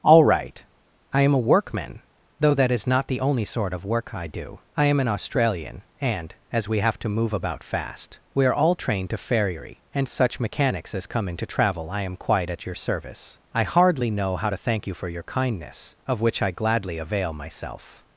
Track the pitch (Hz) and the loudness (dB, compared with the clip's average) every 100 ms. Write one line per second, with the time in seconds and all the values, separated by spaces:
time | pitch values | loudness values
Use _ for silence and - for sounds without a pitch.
0 | - 160 131 85 64 - - _ _ _ | 10 10 10 4 0 -16 -20 _ _ _
1 | _ 139 139 139 113 180 - 98 - - | _ 2 4 4 4 4 4 -6 -6 -14
2 | _ _ _ _ 151 139 127 120 - 127 | _ _ _ _ 2 4 2 2 2 0
3 | - 123 131 131 104 120 98 87 98 117 | 0 -2 0 0 -2 -2 -2 -4 -2 -2
4 | - 92 85 85 73 104 _ - 147 143 | -2 -8 -8 -8 -10 -12 _ 0 2 2
5 | 123 101 - 131 117 92 67 71 - _ | 0 -2 -2 2 2 0 -8 -12 -16 _
6 | 131 95 80 - _ 117 104 107 113 - | -4 -4 -8 -16 _ -4 0 0 0 0
7 | 104 104 113 98 87 76 - 90 76 - | -2 0 0 0 -4 -6 -6 -6 -6 -10
8 | - - _ 139 131 117 156 180 - 101 | -12 -14 _ 0 2 4 2 2 0 -2
9 | 92 107 - 117 101 80 - - _ 143 | -2 -6 0 0 0 -4 -12 -18 _ -4
10 | 135 - 127 - 117 - 139 92 - 98 | -2 2 0 2 -4 0 0 0 -4 -6
11 | - 120 98 87 - - 110 90 80 101 | -4 -4 -4 -4 -4 0 0 0 -6 -4
12 | 95 90 - 101 87 87 - 87 - 90 | -6 -6 0 0 0 -6 -6 -6 -2 -4
13 | 65 - - - _ 113 110 175 185 143 | -4 -12 -12 -14 _ -2 2 6 4 4
14 | 120 104 95 92 104 98 - 110 101 87 | 0 0 0 0 -2 -2 -2 -2 -4 -6
15 | 90 85 - 131 131 101 78 - - - | -6 -8 -6 -2 -2 -2 -8 -12 -12 -12
16 | - 117 113 - 101 87 110 113 98 82 | -4 0 0 2 -2 0 0 0 -2 -6
17 | 80 104 87 76 73 - 71 55 - - | -2 -2 -2 -4 -8 -8 -10 -12 -16 -20
18 | _ | _